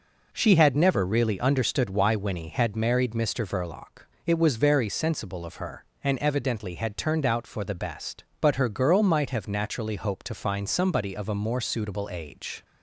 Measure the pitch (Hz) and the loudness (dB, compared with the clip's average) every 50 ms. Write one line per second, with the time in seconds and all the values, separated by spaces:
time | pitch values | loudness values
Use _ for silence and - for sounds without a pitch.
0 | _ _ _ _ _ _ _ - - 220 190 151 156 147 120 143 165 185 - 117 | _ _ _ _ _ _ _ 0 4 6 8 8 8 6 6 4 4 4 4 2
1 | 92 92 107 117 120 110 104 - - 131 143 135 120 - - - 127 95 95 101 | 0 2 2 2 2 2 0 0 2 2 2 2 0 0 0 0 -2 0 2 2
2 | 95 107 113 104 98 104 92 85 82 80 - - 123 113 101 110 110 117 123 127 | 2 2 2 0 -2 -2 -2 -4 -6 -6 0 0 0 0 0 0 0 2 2 2
3 | 127 117 104 113 113 - - - 110 - - 92 90 85 - - - - _ - | 0 0 0 -2 -2 -2 -2 -4 -4 -2 -2 -2 -2 -4 -8 -12 -14 -18 _ -20
4 | - _ _ _ _ - 170 160 165 156 123 110 135 147 147 139 120 101 - - | -20 _ _ _ _ 0 2 4 4 2 4 4 4 4 4 4 2 0 -2 -2
5 | - 160 160 - - 90 95 87 85 82 - - 90 76 - - _ _ _ _ | -2 -2 -2 -2 -6 -8 -6 -6 -6 -8 -6 -8 -8 -8 -8 -12 _ _ _ _
6 | - 139 135 - - 151 135 143 120 131 120 107 - 92 87 76 113 113 107 - | -2 -2 -2 0 0 0 0 0 -2 -2 -4 -2 -4 -8 -6 -4 -6 -4 -4 -4
7 | - 156 160 160 135 123 117 117 - - - 117 101 98 98 87 92 90 - - | -2 -2 0 0 2 0 0 0 -4 -6 -6 -6 -4 -4 -4 -4 -4 -6 -6 -8
8 | - - - - - _ _ _ - 151 139 - 131 117 101 - 127 139 175 202 | -12 -12 -12 -14 -20 _ _ _ 2 2 4 2 0 -2 0 0 2 4 4 4
9 | 214 190 165 151 147 - 127 113 - 110 101 104 104 - - - 110 110 107 92 | 4 4 2 2 0 0 -2 -4 -2 -2 -2 -2 -2 -4 -4 -4 -4 -4 -4 -2
10 | - 110 98 _ - - 110 - - 107 98 101 101 - - - 185 190 156 123 | -2 -4 -4 _ -6 -10 -10 -4 -2 -2 -2 -2 -2 -2 0 0 0 2 2 0
11 | 98 98 90 92 101 104 101 101 104 110 120 127 - - - 117 104 104 92 104 | -2 -2 -6 -4 -4 -2 -2 -2 0 -2 -2 -2 -4 -4 -4 -4 -4 -2 -4 -6
12 | 101 - 92 87 80 73 - - - - - - _ _ _ _ | -6 -4 -6 -8 -8 -10 -12 -14 -12 -12 -12 -12 _ _ _ _